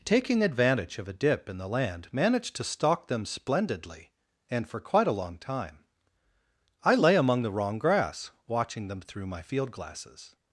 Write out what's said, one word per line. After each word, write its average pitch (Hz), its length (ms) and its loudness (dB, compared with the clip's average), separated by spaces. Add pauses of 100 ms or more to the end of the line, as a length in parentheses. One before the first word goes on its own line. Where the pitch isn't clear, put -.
Taking 233 400 2
advantage 123 540 2
of 98 100 -8
a 98 60 -10
dip 135 360 0
in 95 100 -8
the 95 100 -8
land 101 440 -2
managed 214 440 0
to - 80 -6
stalk - 440 0
them 110 160 -2
splendidly, 123 880 -4 (360)
and 117 200 -4
for 107 120 -8
quite 208 260 2
a 143 60 2
long 90 260 -4
time 107 460 -8 (1000)
I - 100 6
lay 190 220 6
among 127 260 4
the 113 80 0
wrong 104 280 -2
grass 156 520 0 (160)
watching 113 420 -4
them 95 120 -8
through 98 260 -10
my 87 160 -8
field 135 280 -4
glasses. - 680 -16 (160)